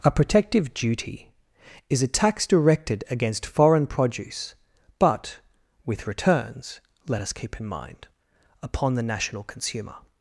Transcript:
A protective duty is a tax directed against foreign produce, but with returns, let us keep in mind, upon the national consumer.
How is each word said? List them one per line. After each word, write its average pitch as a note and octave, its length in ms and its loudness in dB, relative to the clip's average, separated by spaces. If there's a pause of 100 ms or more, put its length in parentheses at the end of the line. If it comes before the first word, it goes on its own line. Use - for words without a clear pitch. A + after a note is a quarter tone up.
A D3 60 4
protective F3+ 640 2
duty - 580 -6 (560)
is C3 140 0
a C3 60 2
tax - 400 2
directed D#3 680 4
against A#2 340 -2
foreign D3+ 440 4
produce, - 680 -4 (460)
but C3 380 0 (460)
with - 220 -4
returns, A#2 760 -2 (280)
let A2 120 -2
us G2+ 140 -6
keep - 260 -12
in A2+ 60 -8
mind, D#2 420 -12 (540)
upon C3+ 320 -2
the B2 80 0
national A2 420 -6
consumer. - 520 -10 (260)